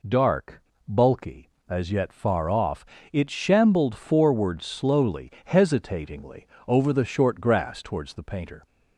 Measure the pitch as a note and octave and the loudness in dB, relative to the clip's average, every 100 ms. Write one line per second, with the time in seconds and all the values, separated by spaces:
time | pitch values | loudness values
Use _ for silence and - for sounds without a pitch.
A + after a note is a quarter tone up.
0 | G2+ B2 C3 C#2+ - - _ _ - G#2 | 0 2 2 0 -6 -20 _ _ -4 2
1 | B2 B2+ - C2+ _ _ _ F2+ F2 G2+ | 2 2 -6 -16 _ _ _ -6 -2 -4
2 | F2+ _ G#2+ F2+ D#2+ G#2+ F2 C#2+ - - | -4 _ -2 -2 0 -2 -2 -6 -14 -20
3 | - D3 C#3+ - - G3+ A3+ F3+ C#3 - | -6 -4 -4 -6 2 4 4 4 0 -4
4 | - D#3 D#3 A#2 G2 E2 - - C3 D3 | 0 2 4 2 -2 -4 -10 -6 0 2
5 | B2 C#2 B1+ - - F3+ F#3+ C3+ - F2+ | 0 -2 -12 -20 0 2 4 0 -4 -8
6 | D2 D2 C#2+ - _ _ - B2+ C#3 C#3 | -8 -14 -16 -20 _ _ 0 2 4 0
7 | A#2+ - C3 - A#2+ G#2+ - - - F#2 | -2 2 0 2 0 2 0 -12 -10 -10
8 | D2 - - F#2+ D#2+ D#2 _ _ _ | -8 -14 -10 -10 -10 -16 _ _ _